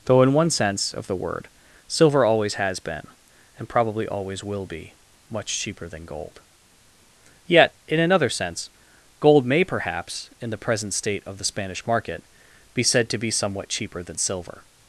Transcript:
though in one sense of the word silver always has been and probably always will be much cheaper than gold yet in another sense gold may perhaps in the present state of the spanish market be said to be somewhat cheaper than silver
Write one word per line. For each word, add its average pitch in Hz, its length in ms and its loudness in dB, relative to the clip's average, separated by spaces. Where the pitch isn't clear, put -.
though 127 160 6
in 135 120 6
one 160 160 4
sense 101 480 -2
of 107 100 -10
the 98 80 -2
word 85 320 -8
silver 143 380 4
always 107 300 2
has 95 240 -4
been 78 240 -8
and 120 120 -12
probably 110 380 0
always 95 360 -6
will 101 220 -6
be 85 300 -14
much - 300 -6
cheaper - 280 -8
than 80 180 -14
gold 76 340 -12
yet 165 280 6
in 156 120 0
another 165 300 4
sense - 420 -6
gold 147 260 6
may 139 180 2
perhaps - 680 -6
in 120 80 -6
the 107 80 -6
present 107 380 -2
state 101 320 -4
of 98 100 -12
the 98 80 -10
spanish 95 400 -6
market 110 380 -2
be 127 80 0
said 117 280 2
to 117 100 -4
be 113 100 -2
somewhat 98 400 -4
cheaper 95 320 -6
than 82 160 -12
silver - 480 -6